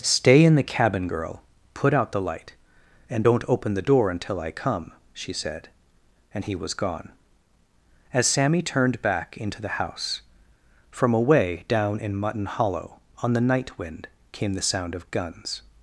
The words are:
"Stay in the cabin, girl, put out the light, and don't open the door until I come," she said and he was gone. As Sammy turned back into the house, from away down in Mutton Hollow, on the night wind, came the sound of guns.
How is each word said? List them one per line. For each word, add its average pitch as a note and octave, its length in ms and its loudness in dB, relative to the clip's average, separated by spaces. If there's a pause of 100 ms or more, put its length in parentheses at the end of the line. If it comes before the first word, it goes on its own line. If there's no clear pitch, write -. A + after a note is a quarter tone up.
"Stay C3+ 400 6
in D#3+ 120 8
the C#3 80 4
cabin, G2 440 0
girl, E2+ 360 -6 (300)
put C#3+ 200 2
out B2+ 180 0
the G2+ 100 -2
light, E2+ 340 -8 (540)
and A2+ 140 -2
don't A#2 280 4
open A2+ 260 0
the F#2+ 80 -2
door A#2+ 280 4
until F2 280 -6
I D#2+ 120 -6
come," G2 420 -6 (200)
she - 200 -10
said D#2+ 360 -8 (680)
and G2+ 100 -6
he G2+ 100 -4
was F2 200 -6
gone. E2+ 360 -4 (1000)
As B2 140 2
Sammy D3+ 360 2
turned B2+ 400 0
back F2+ 340 -2
into G#2 240 -8
the G2+ 80 -8
house, - 540 -6 (680)
from A#2+ 240 2
away A2+ 540 2
down G#2 320 0
in G2+ 140 -4
Mutton G#2 320 -4
Hollow, F#2 540 -4 (220)
on B2 100 0
the A#2 80 2
night B2+ 380 0
wind, E2+ 300 -12 (240)
came G2+ 220 -2
the F2+ 80 -4
sound F2 320 -4
of - 160 -12
guns. - 520 -8 (200)